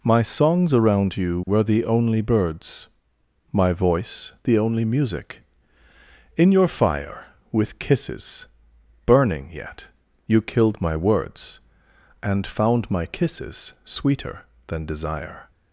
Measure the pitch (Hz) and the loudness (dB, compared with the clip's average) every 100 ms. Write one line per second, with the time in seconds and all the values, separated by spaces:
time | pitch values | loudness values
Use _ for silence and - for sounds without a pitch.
0 | 117 117 113 - 151 175 180 127 110 101 | 4 2 2 2 2 4 4 4 4 4
1 | 98 95 87 87 90 104 107 107 - 117 | 0 0 -2 -2 0 0 2 2 2 0
2 | 117 110 110 113 87 80 - - - _ | 2 0 0 0 0 -4 -10 -10 -12 _
3 | _ _ _ _ _ 101 92 90 92 85 | _ _ _ _ _ 2 2 2 2 2
4 | - - - _ - 110 113 113 113 127 | -2 -10 -12 _ 0 2 2 0 0 0
5 | 127 78 - - _ _ _ _ _ _ | -2 -4 -10 -20 _ _ _ _ _ _
6 | _ - _ - 180 190 185 - 104 71 | _ -20 _ 2 4 6 2 2 0 0
7 | 71 - - _ _ 110 101 - - 135 | -8 -16 -20 _ _ -2 -2 -6 0 0
8 | - - - - - _ _ _ _ _ | 0 -10 -12 -14 -18 _ _ _ _ _
9 | - 127 127 76 67 78 50 - - _ | 4 4 4 -2 -8 -14 -14 -18 -20 _
10 | _ _ - 110 - 117 110 104 85 80 | _ _ 2 2 2 2 2 2 -4 0
11 | 92 101 - - - - _ _ _ _ | 0 0 -2 -12 -16 -16 _ _ _ _
12 | _ _ 104 98 95 - 110 120 - 92 | _ _ -4 -4 -4 0 2 2 0 -4
13 | 82 - 170 - - - - _ - - | -4 -4 -4 -4 -10 -10 -12 _ -10 -2
14 | 139 139 - - _ _ - 80 76 76 | -2 -2 -6 -14 _ _ -8 -8 -6 -6
15 | 78 78 80 - - _ _ | -4 -6 -8 -16 -20 _ _